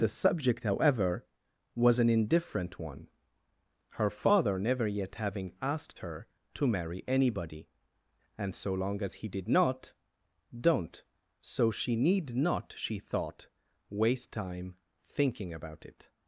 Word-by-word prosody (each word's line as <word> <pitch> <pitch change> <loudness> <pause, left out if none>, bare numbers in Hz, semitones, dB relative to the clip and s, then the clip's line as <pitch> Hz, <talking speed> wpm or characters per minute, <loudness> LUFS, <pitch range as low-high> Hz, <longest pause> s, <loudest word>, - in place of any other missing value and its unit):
The 110 - +5
subject 125 +1 +2
however 100 - +2 0.5
was 120 0 +5
an 120 -1 +5
indifferent 110 - +1
one, 80 -4 -9 0.8
her - - +1
father 95 -1 +3
never 115 +4 +1
yet 100 -2 -3
having 100 -3 -3
asked 145 +4 -3
her 80 -4 -9 0.2
to 140 - +1
marry 90 -4 -2
anybody; 105 -13 0 0.7
and 95 -2 -3
so 95 - +1
long 100 +2 -2
as 100 - -3
he 110 - -7
did 95 -2 -6
not 130 -8 +3 0.7
don't 120 - +1 0.4
so 115 - +2
she 115 +1 -1
need 155 - +2
not, 145 +8 0
she 110 - -3
thought, - - -5 0.4
waste 115 +5 +2
time 90 -3 -6 0.3
thinking 120 -10 -1
about 80 -1 -10
it. - - -19
110 Hz, 135 wpm, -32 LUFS, 95-130 Hz, 0.8 s, The